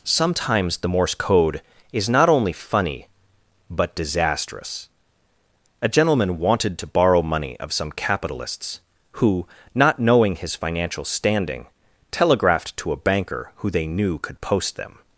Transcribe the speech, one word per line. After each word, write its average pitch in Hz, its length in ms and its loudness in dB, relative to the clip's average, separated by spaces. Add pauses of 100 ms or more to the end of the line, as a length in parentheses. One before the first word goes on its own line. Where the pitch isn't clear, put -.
Sometimes 117 720 0
the 90 120 -4
Morse 90 280 2
code 85 460 2 (300)
is 107 180 -2
not 139 200 4
only 117 240 2
funny 82 540 -4 (600)
but 85 260 -4
disastrous. 78 920 -4 (920)
A 117 80 -2
gentleman 117 500 2
wanted 95 400 0
to - 80 -12
borrow 90 340 4
money 78 380 -4
of - 140 -10
some 80 180 -6
capitalists - 920 -8 (320)
who, 95 340 0 (280)
not 139 240 4
knowing 113 360 4
his 80 200 -10
financial 85 500 -6
standing, 87 600 -4 (440)
telegraphed 107 680 2
to - 140 -6
a 71 60 -2
banker 92 600 -2
who - 120 -4
they 82 180 -2
knew 85 320 -2
could - 220 -12
post - 360 -2
them. - 220 -14 (180)